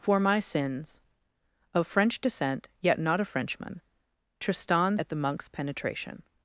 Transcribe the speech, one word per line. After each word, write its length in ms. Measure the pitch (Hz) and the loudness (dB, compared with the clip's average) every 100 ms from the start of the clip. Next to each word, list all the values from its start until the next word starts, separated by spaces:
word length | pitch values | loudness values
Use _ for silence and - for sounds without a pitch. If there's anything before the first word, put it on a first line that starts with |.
"For 180 | - 196 | 2 4
my 200 | 196 214 | 4 2
sins" 600 | - 151 139 131 156 - _ _ _ _ _ _ _ | 0 -2 0 -4 -10 -18 _ _ _ _ _ _ _
"Of 100 | 180 | -2
French 360 | 160 202 220 - | 2 2 2 2
descent, 480 | 254 - 139 135 - _ | -4 0 -2 -2 -10 _
yet 180 | 175 - | 0 2
not 220 | 160 180 | 2 0
a 60 | |
Frenchman" 560 | 202 131 127 - - 175 _ _ _ _ _ _ | -2 -4 -6 -8 -10 -14 _ _ _ _ _ _
Tristan 580 | - 185 - 170 185 208 | -4 -4 2 4 4 0
at 100 | - | -2
the 80 | 156 | -2
monk's 320 | 143 143 - | -2 -2 -8
penetration. 760 | - 143 143 131 - - - _ _ | -6 -6 -4 -6 -6 -12 -14 _ _